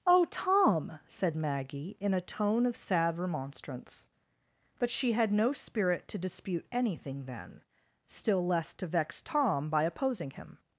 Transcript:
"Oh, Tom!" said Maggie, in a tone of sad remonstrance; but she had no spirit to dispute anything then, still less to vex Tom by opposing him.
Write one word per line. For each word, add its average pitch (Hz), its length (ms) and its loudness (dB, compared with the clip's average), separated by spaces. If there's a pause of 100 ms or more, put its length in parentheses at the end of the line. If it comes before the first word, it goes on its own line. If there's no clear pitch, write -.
"Oh, 359 180 8
Tom!" 208 800 2
said 165 300 -2
Maggie, 143 640 -2
in 196 140 0
a 185 80 2
tone 214 440 0
of 240 120 0
sad 165 400 0
remonstrance; 139 920 -6 (720)
but 240 100 0
she - 220 0
had 214 220 2
no 214 180 2
spirit 185 560 -2
to - 100 -8
dispute 180 540 -4
anything 156 540 -2
then, 101 380 -10 (440)
still 185 380 0
less 175 300 0
to 175 120 -6
vex 160 340 -2
Tom 165 480 0
by 151 140 2
opposing 170 480 -2
him. - 280 -14 (180)